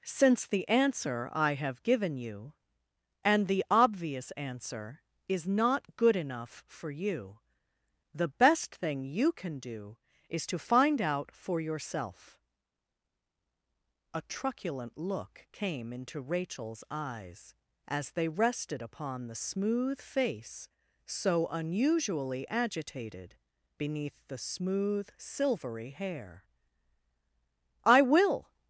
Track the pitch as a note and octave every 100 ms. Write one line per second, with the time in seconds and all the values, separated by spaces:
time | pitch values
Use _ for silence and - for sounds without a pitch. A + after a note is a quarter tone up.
0 | - - C4+ A#3+ - G3 - A#3 C#4 -
1 | D#3 A#2+ B2 D#3 D3+ C#3 D3 C3 - B3
2 | F#3+ C3+ A#2 G#2 B2 _ _ _ _ _
3 | _ _ G#3 G#3 F#3+ G3 - G#3 B3 G3
4 | E3 C3 - - C#3 B2 - A#2 G#2+ C#3+
5 | _ _ - F#3 E3 G3+ A#3 C4+ - -
6 | A#3 G3+ D3 B2 A#2+ - _ - D#3+ C#3+
7 | G3+ D#3 G2 G#2+ _ _ _ _ _ _
8 | _ D3+ E3 - C4 E4 - - D#3+ C#3
9 | C3+ D#3+ D4+ - F#3 C#3+ B2 A2+ G#2 A2+
10 | _ _ _ D#3+ - E3+ - A#3+ D4 C#4+
11 | E3+ C#3+ C#3+ - - E3 D#3+ D#3 - D#3+
12 | A2 - - _ _ _ _ _ _ _
13 | _ _ _ _ _ _ _ _ _ _
14 | _ D#3+ - - C4+ - F#3 C3+ A#2+ -
15 | F3+ F#3 F#2 - _ - G3+ C#3+ A#2 B2
16 | B2+ D3+ B2+ F3+ F#3 - A2+ A2+ - D3+
17 | C#3+ A2+ F#2 F2 - _ _ _ - D3
18 | C#3+ - E3 D#3+ A#3 B3 - C3+ A#2 -
19 | C#3+ B2+ A#2+ A2+ - F#3+ G3+ A#3+ B3+ C4+
20 | - C#4 A#3+ G#2+ - - - _ _ _
21 | - - G3+ E3+ E3 E3 D#3+ F#3 C#4 E4
22 | - D#3+ C3 C3 - A3+ A#3 E3 D3 C3+
23 | A2 F#2 F2+ _ _ _ _ _ D3 D3+
24 | D3 _ - C3 - - F#3 G3 G3+ G3+
25 | G3+ _ - - C#4 G#3 B2+ A2+ A#2+ C3+
26 | F#3+ D#3+ F#2+ F2+ _ _ _ _ _ _
27 | _ _ _ _ _ _ _ _ G#3 B3+
28 | B3+ D#4 G4 - - _